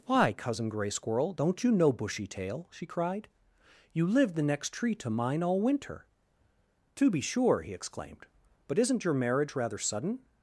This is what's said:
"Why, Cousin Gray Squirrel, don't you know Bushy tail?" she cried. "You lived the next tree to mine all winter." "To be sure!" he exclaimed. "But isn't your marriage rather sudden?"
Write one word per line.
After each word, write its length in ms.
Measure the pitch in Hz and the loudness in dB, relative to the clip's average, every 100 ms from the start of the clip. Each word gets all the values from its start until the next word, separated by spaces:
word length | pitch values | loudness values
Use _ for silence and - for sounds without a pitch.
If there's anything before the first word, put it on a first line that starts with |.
"Why, 280 | - 254 160 | 2 4 4
Cousin 360 | 104 123 113 113 | 2 -4 -2 -4
Gray 200 | 107 104 | -2 -4
Squirrel, 440 | - - 113 165 | -4 -2 0 0
don't 320 | 165 151 185 | 0 0 2
you 80 | 247 | 2
know 200 | 208 156 | 6 4
Bushy 340 | 127 107 - 98 | 4 -4 -6 -8
tail?" 400 | - 92 131 175 | -6 -6 -6 -10
she 160 | - 175 | -14 -8
cried. 400 | - 170 196 - _ _ _ _ - _ | -4 -2 -4 -10 _ _ _ _ -20 _
"You 140 | 160 170 | -2 2
lived 280 | 247 254 | 4 2
the 80 | 160 | 2
next 300 | 147 143 - | 0 0 -6
tree 220 | - 240 | -4 -4
to 160 | 214 120 | -2 -2
mine 320 | 110 120 151 | -2 0 0
all 180 | 175 190 | 0 0
winter." 460 | 226 285 - - _ _ _ _ _ _ _ _ _ | 2 0 -4 -14 _ _ _ _ _ _ _ _ _
"To 160 | - 277 | 2 2
be 100 | 165 | 4
sure!" 400 | - 240 247 110 | -2 0 2 2
he 120 | 85 | 0
exclaimed. 540 | 92 - - 73 - - _ _ _ - | -10 -10 -10 -12 -16 -20 _ _ _ -2
"But 120 | 147 | 0
isn't 260 | 247 247 | 2 2
your 80 | 180 | 2
marriage 420 | 139 120 131 147 | 2 2 2 0
rather 220 | 139 117 104 | -2 -4 -4
sudden?" 420 | - 107 160 254 _ _ | -4 -4 -4 -6 _ _